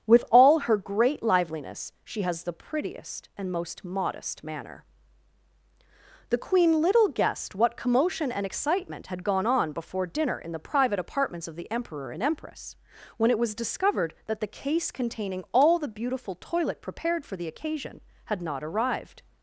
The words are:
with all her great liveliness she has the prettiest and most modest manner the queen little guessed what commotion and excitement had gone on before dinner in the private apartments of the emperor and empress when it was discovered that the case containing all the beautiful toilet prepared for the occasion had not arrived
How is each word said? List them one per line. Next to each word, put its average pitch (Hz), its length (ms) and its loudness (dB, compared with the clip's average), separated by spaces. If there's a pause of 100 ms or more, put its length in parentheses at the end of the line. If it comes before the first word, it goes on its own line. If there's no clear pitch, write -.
with 233 240 8
all 277 280 10
her 233 180 2
great 208 440 0
liveliness 160 680 -2 (120)
she 214 200 -6
has 175 200 -2
the 170 100 -4
prettiest - 840 -8
and 190 140 -4
most 170 340 -6
modest 180 580 -6
manner 123 400 -10 (1500)
the 240 80 2
queen 330 420 4
little 403 280 4
guessed - 460 -2
what 226 220 2
commotion 269 540 0
and 202 140 -4
excitement 285 640 -4
had 185 160 -6
gone 190 240 0
on 208 260 0
before 185 320 -4
dinner 190 340 -2
in - 120 -10
the 160 80 -6
private 233 400 0
apartments 175 480 -4
of 160 80 -12
the 170 160 -10
emperor 151 400 -6
and 151 100 -6
empress - 540 -4 (420)
when 226 140 4
it 220 80 2
was 220 160 0
discovered 233 580 -2 (140)
that 220 120 -2
the 208 80 -4
case 311 440 -2
containing 202 600 -4
all 320 280 6
the 302 80 -4
beautiful 220 480 -6
toilet 330 460 -2
prepared 339 440 -4
for - 100 -8
the 170 120 -6
occasion 285 520 -6 (260)
had 196 160 -4
not 151 220 -4
arrived 185 600 -4 (200)